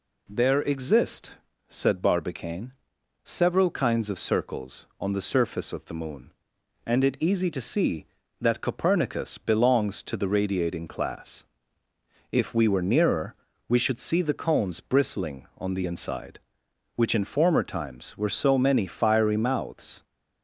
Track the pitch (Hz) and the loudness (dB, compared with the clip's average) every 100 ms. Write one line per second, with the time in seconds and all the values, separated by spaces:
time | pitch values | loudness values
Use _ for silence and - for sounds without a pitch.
0 | _ _ - 104 127 139 143 139 127 226 | _ _ -8 0 2 2 0 -2 2 2
1 | 202 - - - _ _ _ - 113 92 | 2 -4 -10 -20 _ _ _ 0 0 2
2 | 98 87 87 87 85 85 127 _ _ _ | 2 2 -2 -6 -8 -6 -10 _ _ _
3 | _ _ - - 175 180 185 - 131 117 | _ _ -6 2 4 4 2 2 2 2
4 | 107 95 - 98 - 71 65 - - _ | 0 -4 0 0 0 -8 -8 -10 -12 _
5 | 98 98 - 135 120 - - 82 - 82 | -2 -2 0 0 0 -2 -4 -6 -8 -6
6 | 80 71 67 _ _ _ _ _ - 123 | -6 -10 -16 _ _ _ _ _ -2 2
7 | 135 131 165 190 180 135 - 208 160 82 | 2 0 -2 0 -2 -2 -2 0 0 -2
8 | - _ _ _ 117 113 - - 175 196 | -8 _ _ _ 0 0 -4 0 0 2
9 | 123 85 67 - - 110 120 123 104 - | 0 -4 -6 -6 0 2 4 4 0 -4
10 | - 101 98 104 104 95 85 85 82 - | -6 -4 0 0 0 0 0 -2 -8 -4
11 | 73 - - - - _ _ _ _ _ | -4 -4 -10 -12 -14 _ _ _ _ _
12 | _ _ _ 123 110 117 113 95 90 127 | _ _ _ -2 0 2 4 2 2 4
13 | 165 87 92 - _ _ _ 123 - 117 | 4 2 -4 -10 _ _ _ 0 0 -2
14 | - 175 151 143 160 147 98 85 _ 135 | 0 0 0 -2 0 2 0 -4 _ 2
15 | 135 - 82 67 67 _ 92 95 90 85 | 2 -2 -4 -6 -14 _ -4 -2 -2 -2
16 | - 65 65 - _ _ _ _ _ - | -4 -4 -8 -18 _ _ _ _ _ -2
17 | 113 110 98 - 175 147 98 85 71 64 | 0 2 0 0 2 2 0 -4 -6 -8
18 | - - 104 - 139 135 135 131 92 - | -10 -4 -2 2 2 4 4 2 0 0
19 | 110 110 107 107 120 127 62 - - - | 2 4 2 2 0 -2 -4 -12 -14 -14
20 | _ _ _ _ | _ _ _ _